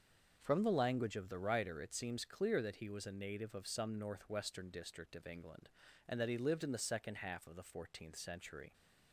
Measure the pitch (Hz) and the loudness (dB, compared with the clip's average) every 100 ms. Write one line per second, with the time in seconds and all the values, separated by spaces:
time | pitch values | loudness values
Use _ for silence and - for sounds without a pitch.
0 | _ - - - - 151 220 170 123 127 | _ -20 -20 -8 4 6 6 6 6 6
1 | 113 104 92 92 98 117 90 78 76 - | 2 0 -4 -2 4 4 4 -2 -4 -4
2 | 120 120 - - 208 190 110 - 107 101 | -2 -4 -6 0 4 4 2 -2 -6 -4
3 | 101 98 98 101 107 98 92 - 110 107 | -4 -4 -4 -2 -4 -6 -4 0 0 0
4 | 104 95 - 107 - - 92 87 82 - | -2 -4 -2 -2 -2 -6 -6 -6 -6 -10
5 | 80 87 87 85 82 78 - - - - | -10 -10 -8 -8 -10 -14 -16 -20 -20 -18
6 | - 120 117 120 131 160 151 120 - 110 | -4 2 2 4 2 2 2 0 0 0
7 | - 101 98 87 - 85 - - 85 - | -2 -6 -4 -6 -8 -12 -8 -8 -8 -8
8 | 80 - - 87 - 73 71 - - - | -10 -8 -6 -6 -6 -10 -12 -18 -20 -20
9 | - | -20